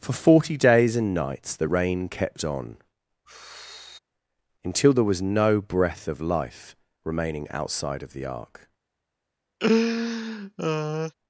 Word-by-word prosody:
For 135 - -5
forty 160 +4 +5
days 120 -3 +6
and 105 -5 0
nights 70 -6 -5
the 80 - -1
rain 90 +2 -1
kept - - -5
on, 70 -5 -6 1.9
until 140 +11 +4
there 120 -6 +2
was 95 -2 0
no 105 +2 +2
breath 90 -3 -2
of - - -6
life 80 -6 -5 0.3
remaining 80 -2 -5
outside - - -5
of - - -19
the 65 - -10
ark. 65 -2 -12
90 Hz, 110 wpm, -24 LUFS, 80-115 Hz, 1.9 s, days